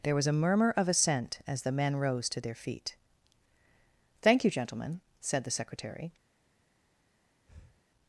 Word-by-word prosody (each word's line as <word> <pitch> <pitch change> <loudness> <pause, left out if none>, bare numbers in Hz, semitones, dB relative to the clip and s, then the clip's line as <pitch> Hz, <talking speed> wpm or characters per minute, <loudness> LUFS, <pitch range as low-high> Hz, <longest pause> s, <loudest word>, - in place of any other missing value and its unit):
There 145 0 +1
was 145 +1 +2
a 150 - +2
murmur 195 +9 +4
of 200 -4 +1
assent 160 -8 +3
as 140 -3 -5
the 130 - -3
men 140 +1 0
rose 130 -4 -1
to 120 - -5
their 115 -1 -7
feet. - - -8 1.3
"Thank 230 +4 +7
you, 215 - +6
gentlemen," 135 - -6 0.2
said 140 -3 -2
the 125 - -8
secretary. 120 +7 -6
145 Hz, 140 wpm, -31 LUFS, 125-175 Hz, 1.3 s, Thank